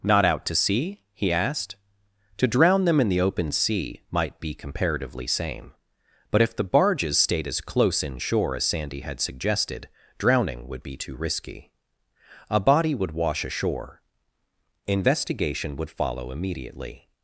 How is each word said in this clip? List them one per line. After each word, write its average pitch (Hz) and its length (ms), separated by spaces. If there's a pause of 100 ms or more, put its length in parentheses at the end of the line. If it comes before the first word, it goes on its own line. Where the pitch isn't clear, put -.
"Not 101 220
out 80 220
to 85 80
sea?" 151 480 (100)
he 92 180
asked. 95 440 (640)
To 131 100
drown 175 380
them 160 140
in 117 100
the 90 120
open 90 300
sea 71 580
might 82 300
be 78 160
comparatively 67 720
same. 73 460 (580)
But 107 100
if 117 140
the 107 80
barges 135 560
stayed 80 280
as 69 140
close 110 400
inshore 73 540
as 64 100
Sandy 71 380
had 69 180
suggested, 65 680 (300)
drowning 92 500
would 65 140
be 67 140
too 67 200
risky. - 560 (800)
A 107 100
body 151 340
would 95 180
wash 80 320
ashore. 69 580 (840)
Investigation 98 920
would 76 140
follow 64 420
immediately. 67 800 (140)